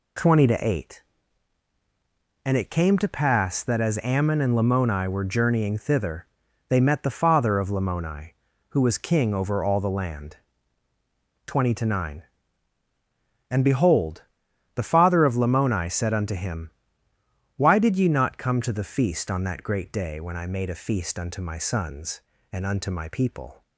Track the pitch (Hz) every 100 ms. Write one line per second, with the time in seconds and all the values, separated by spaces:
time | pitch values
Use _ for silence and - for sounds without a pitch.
0 | _ - 170 160 131 113 113 82 - -
1 | _ _ _ _ _ _ _ _ _ _
2 | _ _ _ _ 135 131 98 - 180 196
3 | 202 - 143 117 92 - - 113 110 107
4 | 123 131 151 151 131 117 117 127 123 95
5 | 95 95 98 117 120 117 104 104 - 143
6 | 98 80 - _ _ _ _ 127 131 147
7 | 139 - 165 156 117 101 98 101 95 87
8 | 82 76 80 _ _ _ _ 143 123 110
9 | - 170 113 98 95 101 90 101 98 98
10 | 90 76 73 - _ _ _ _ _ _
11 | _ _ _ _ - 143 127 113 113 101
12 | 80 76 - _ _ _ _ _ _ _
13 | _ _ _ _ _ 127 131 131 180 135
14 | 80 80 _ _ _ _ _ - - 160
15 | 180 175 147 120 123 131 135 101 87 -
16 | 110 107 104 95 95 82 80 _ _ _
17 | _ _ _ _ _ - 143 208 226 190
18 | 185 143 131 - 127 123 120 104 98 -
19 | 113 80 - 92 95 87 - 101 85 107
20 | 87 76 85 87 87 95 92 85 - 104
21 | 85 - 87 92 87 80 - 120 80 71
22 | 80 - _ _ _ 95 98 101 101 90
23 | 80 - 127 - 62 - _